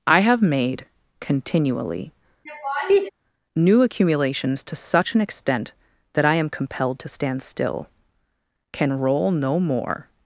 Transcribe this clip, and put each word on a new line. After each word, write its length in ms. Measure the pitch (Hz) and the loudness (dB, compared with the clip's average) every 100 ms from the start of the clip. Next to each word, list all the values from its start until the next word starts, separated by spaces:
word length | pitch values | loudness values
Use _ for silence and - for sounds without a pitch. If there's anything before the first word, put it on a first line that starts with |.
| - | 4
I 140 | 170 | 4
have 200 | 214 240 | 4 4
made, 440 | 196 139 123 131 - _ _ _ | 4 2 0 -4 -12 _ _ _
continually, 920 | - 143 - 170 143 127 107 85 - _ _ _ 302 302 294 277 381 392 - _ _ _ _ 160 | -2 -2 0 0 0 -2 -4 -8 -10 _ _ _ -20 -12 -8 -6 2 2 2 _ _ _ _ 2
new 260 | 170 226 | 4 6
accumulations 840 | 254 - 180 147 135 135 135 135 | 4 2 2 2 0 -2 -4 -4
to 120 | - 160 | -8 -12
such 380 | - 170 180 | 0 0 2
an 80 | 220 | -2
extent 520 | 202 - - 123 110 _ _ _ _ | -2 -4 -2 -2 -4 _ _ _ _
that 120 | - 147 | 0 2
I 100 | 165 | 2
am 140 | 156 | -2
compelled 500 | - 135 - 127 131 | -4 -8 -4 -4 -4
to 80 | 147 | -12
stand 340 | - 139 131 | -6 -4 -4
still, 460 | - - 127 - - _ _ _ _ _ _ _ _ | -8 -4 -4 -4 -10 _ _ _ _ _ _ _ _
can 220 | - 143 | -2 -2
roll 380 | 135 131 143 190 | 0 0 0 0
no 280 | 165 135 165 | 0 0 0
more! 480 | 175 123 - - - _ | 0 -2 -4 -8 -10 _